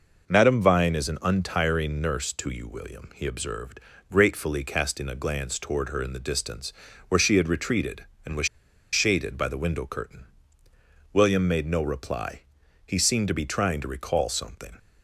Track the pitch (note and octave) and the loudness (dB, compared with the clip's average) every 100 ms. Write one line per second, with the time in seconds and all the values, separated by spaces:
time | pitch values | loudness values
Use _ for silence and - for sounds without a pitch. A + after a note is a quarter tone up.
0 | _ _ _ G2 A#2+ B2 F#2+ F2+ E2+ D#2+ | _ _ _ 6 8 8 6 6 4 2
1 | D2 D#2 - F#2+ F2+ F2 E2 D#2+ D#2 D2 | -2 -2 0 0 0 0 0 0 -2 -2
2 | D#2+ C2 - - - A#1+ A#1 - - - | -2 -2 -4 -6 -8 -8 -10 -12 -12 -14
3 | - - C2+ B1 C2 G#1+ A#1+ - - - | -18 -8 -6 -6 -8 -8 -10 -18 -20 -20
4 | _ F2+ G#2 - D#2+ D2 C#2 D#2+ C#2+ - | _ 6 6 4 -2 -2 -2 -2 -2 -4
5 | C#2 C2 D#2+ D2 C2 - - D2 C2+ C#2 | -6 -4 -4 -4 -4 -8 -4 -4 -2 -4
6 | C2 C2 C#2 C#2+ - A1+ - - - - | -6 -6 -4 -6 -6 -10 -12 -16 -20 -20
7 | - F2+ - G2 E2 E2 - A#2 C2 - | 0 2 4 4 4 -2 0 -2 -2 -10
8 | - - - D2 D2 _ _ _ _ - | -20 -18 -10 -4 -4 _ _ _ _ 0
9 | A2 F2+ - C2+ C#2 C2+ E2+ D2 B1 - | 2 2 -2 -4 -4 -2 -2 -2 -6 -8
10 | - C2+ C2 - _ _ - _ _ - | -10 -14 -20 -20 _ _ -20 _ _ -20
11 | - F#2+ G#2 F#2+ F2+ E2 D2+ E2 D2 C2+ | 0 4 6 4 2 0 0 0 0 -4
12 | - B1 G1+ - _ _ _ _ - F#2 | -6 -6 -6 -12 _ _ _ _ -4 0
13 | - A#2+ G2 E2 D2 - G2+ D2+ C#2 C2 | 2 2 0 -2 -2 0 0 0 -6 -10
14 | - E2+ B1 - - - - - _ _ | -2 0 0 -4 -10 -16 -18 -20 _ _